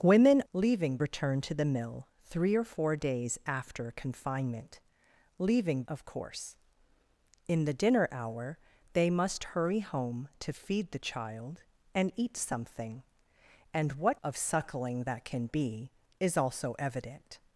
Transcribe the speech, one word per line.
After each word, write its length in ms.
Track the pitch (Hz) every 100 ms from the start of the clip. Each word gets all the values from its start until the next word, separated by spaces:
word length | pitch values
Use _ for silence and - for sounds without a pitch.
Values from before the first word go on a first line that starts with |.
Women 380 | 175 214 262 285 -
leaving 460 | 185 220 233 156 127
return 420 | 147 - 139 135
to 140 | -
the 100 | 147
mill 420 | 147 131 117 120 - _ -
three 280 | 170 185
or 80 | 220
four 320 | 226 - 156
days 440 | 156 147 127 120 - -
after 440 | 135 - - 117
confinement, 880 | - 135 123 139 131 131 113 123 - _ _ _ _ _ _
leaving 460 | 185 247 180 135 123
of 160 | 151 -
course; 500 | - 85 - - - _ _ _ _ _ _ _ _ -
in 200 | 165 151
the 80 |
dinner 340 | 139 214 254 180
hour 440 | 127 117 117 123 165 _ _ _
they 160 | 175 170
must 340 | 175 185 -
hurry 380 | - 180 165 214
home 480 | 196 139 123 120 139 _
to 120 | -
feed 380 | - - 202 185
the 80 | 135
child 640 | - 127 113 113 120 170 - _ _
and 180 | 190 185
eat 220 | - 240 -
something, 640 | - 120 117 - 113 120 - _ _ _ - - _
and 200 | 160 151
what 280 | 135 190 285
of 120 | 151
suckling 680 | - - 160 - 131 123 123
that 200 | 123 117
can 220 | - 127 117
be 440 | 156 131 110 131 _ _ _
is 160 | 185
also 400 | 165 131 - 127 -
evident. 600 | 139 127 - 143 _ - _